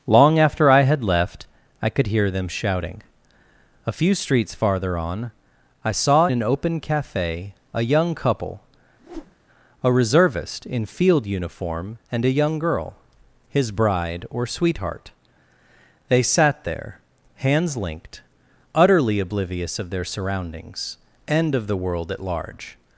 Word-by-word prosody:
Long 155 +3 +7
after 150 -2 +5
I 135 +1 +8
had 140 -1 +2
left 90 -3 0 0.4
I 110 - +1
could 135 +1 0
hear 105 -2 +1
them 95 0 -4
shouting. 90 -1 -4 0.8
A - - -2
few 180 +5 +2
streets 130 - 0
farther 95 -4 -1
on 90 +8 -6 0.5
I 110 - 0
saw 145 - +5
an 120 -2 0
open 145 +8 -1
cafe 100 - -4 0.2
a 115 - -2
young 155 +7 +2
couple, - - -3 1.2
a 125 - +4
reservist 125 +9 +3
in 120 -4 -4
field 160 - +2
uniform 90 +2 -6
and 120 0 -2
a 130 - +4
young 150 +3 +1
girl, 165 +1 -3 0.5
his 140 -5 0
bride 90 -5 -1
or 120 +1 -3
sweetheart. 120 - -3 1.0
They 125 0 +5
sat 140 +4 +4
there, - - -8 0.4
hands 150 +3 +1
linked, 85 -8 -9 0.5
utterly 160 - +5
oblivious 90 -3 -4
of 100 -6 -7
their 90 -2 -4
surroundings 90 -2 -6 0.3
and 155 -1 +1
of 115 -5 -1
the 100 -2 -1
world 90 -2 -4
at - - -7
large. 85 -4 -8
115 Hz, 135 wpm, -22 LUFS, 95-145 Hz, 1.2 s, I